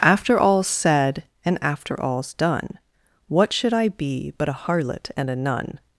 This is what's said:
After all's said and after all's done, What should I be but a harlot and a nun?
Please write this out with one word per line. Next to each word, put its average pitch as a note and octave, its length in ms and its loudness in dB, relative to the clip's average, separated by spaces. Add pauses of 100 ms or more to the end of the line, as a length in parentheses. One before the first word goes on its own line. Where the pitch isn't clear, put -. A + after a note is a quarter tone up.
After G#3 360 4
all's G3 280 4
said C#3+ 580 2 (200)
and F3 160 0
after - 380 -4
all's B2+ 340 -4
done, - 460 -2 (480)
What F3+ 240 2
should A#3 220 0
I A3+ 160 2
be C#3+ 480 -6
but D3 100 -2
a C#3+ 60 -4
harlot D3+ 640 -4
and C3+ 120 -2
a B2+ 60 -2
nun? C3 440 -4 (200)